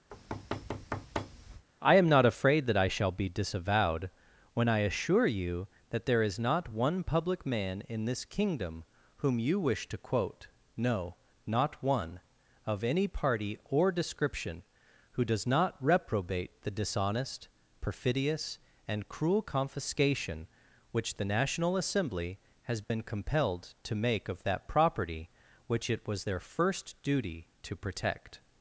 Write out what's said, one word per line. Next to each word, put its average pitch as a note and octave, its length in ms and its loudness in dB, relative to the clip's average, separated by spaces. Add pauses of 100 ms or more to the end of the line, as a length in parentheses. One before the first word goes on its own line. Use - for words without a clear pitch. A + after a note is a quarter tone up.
(1800)
I D3+ 120 8
am F3+ 140 8
not C3 180 8
afraid C3+ 400 4
that G#2+ 100 4
I F#2+ 120 6
shall F#2+ 220 2
be F#2+ 180 -2
disavowed, F#2 840 0 (420)
when A#2 160 2
I A2 100 4
assure E3 480 2
you F2+ 400 -2 (220)
that A#2 160 -4
there A#2 180 4
is G#2 160 0
not C3+ 340 -2
one C#3+ 340 0
public E3 400 -2
man G2+ 420 -2
in A2 180 -4
this B2 200 -4
kingdom, G#2+ 580 -4 (340)
whom B2+ 220 0
you D#3 220 0
wish C3+ 280 0
to - 80 -8
quote, - 500 -4 (280)
no, G#2+ 400 0 (320)
not B2 340 0
one, F#2+ 380 0 (480)
of G#2 160 -2
any E3 240 2
party G#2+ 580 -2
or F3 280 2
description, C#3 720 -4 (500)
who B2+ 100 0
does A2 240 0
not D3+ 320 2
reprobate G2+ 840 0
the G#2+ 80 -2
dishonest, G#2 760 -2 (340)
perfidious, C3+ 800 -2 (280)
and G#2 220 -4
cruel F3+ 320 0
confiscation C#3 1040 -2 (440)
which - 240 -2
the G2+ 100 -2
National C#3 520 0
Assembly G2+ 640 -2 (240)
has A2+ 180 -4
been A2 220 -4
compelled G#2+ 680 -2 (120)
to A2+ 100 -4
make G#2+ 320 0
of F2+ 160 -6
that F#2+ 240 -2
property E2+ 600 0 (380)
which A#2 220 -2
it A2+ 180 -2
was G#2 180 -4
their F#2+ 160 -2
first - 640 -2
duty G#2 440 -2 (140)
to - 140 -8
protect. - 640 -6 (220)